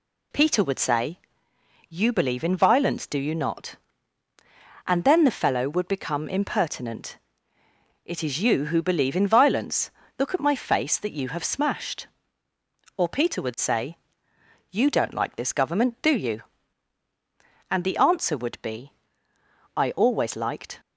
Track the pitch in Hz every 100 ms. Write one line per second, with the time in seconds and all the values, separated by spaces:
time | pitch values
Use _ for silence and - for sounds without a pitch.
0 | _ _ _ - 302 - 147 131 - 117
1 | 127 175 _ _ _ _ _ _ _ 165
2 | 226 220 135 123 170 185 190 254 202 120
3 | - 143 139 160 127 - - - _ _
4 | _ _ _ _ _ - - - - 175
5 | 254 330 285 - 151 127 135 175 180 196
6 | - 147 151 190 202 226 165 - 120 110
7 | - - _ _ _ _ _ _ _ _
8 | - 170 156 139 226 160 147 165 165 175
9 | 135 165 196 220 277 131 104 - - _
10 | _ - 277 - 285 277 - 98 135 -
11 | 208 151 127 156 - - 285 - - -
12 | - _ _ _ _ _ _ _ - -
13 | 170 - 339 - 131 117 - 113 135 -
14 | _ _ _ _ _ _ _ 190 254 165
15 | 117 107 104 - 123 - 131 196 240 233
16 | - 254 127 110 - _ _ _ _ _
17 | _ _ _ _ _ _ _ 185 175 -
18 | 277 349 - 135 120 - 113 110 139 _
19 | _ _ _ _ _ _ _ - 131 -
20 | 240 180 117 113 113 151 - - _